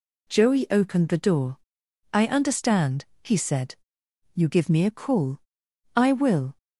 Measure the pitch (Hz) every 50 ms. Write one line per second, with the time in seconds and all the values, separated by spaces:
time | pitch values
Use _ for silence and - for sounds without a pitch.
0 | _ _ _ _ _ _ - 208 214 247 277 269 247 - 196 202 196 - - 175
1 | 170 156 175 160 - 208 175 143 131 127 135 _ _ _ _ _ _ _ _ _
2 | _ _ - 208 220 220 - 285 277 294 254 - - 247 214 190 156 135 131 139
3 | - _ _ _ _ - 226 170 - - 147 131 127 - - _ _ _ _ _
4 | _ _ _ _ _ _ _ 175 170 143 - 180 156 - 160 160 180 214 - -
5 | - - 269 202 143 131 139 - _ _ _ _ _ _ _ _ _ _ _ 233
6 | 247 269 277 240 285 269 190 147 131 135 - _ _ _ _